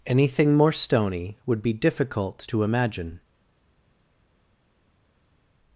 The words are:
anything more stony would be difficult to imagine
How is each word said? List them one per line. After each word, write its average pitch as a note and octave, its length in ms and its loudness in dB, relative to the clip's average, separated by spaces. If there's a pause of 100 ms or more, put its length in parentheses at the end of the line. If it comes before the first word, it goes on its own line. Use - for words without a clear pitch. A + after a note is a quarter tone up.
anything C#3+ 480 2
more D3+ 160 4
stony G2 720 -2
would A2+ 160 -2
be A2+ 120 -2
difficult A2 760 -2
to G#2+ 160 -2
imagine G#2 560 -2 (2500)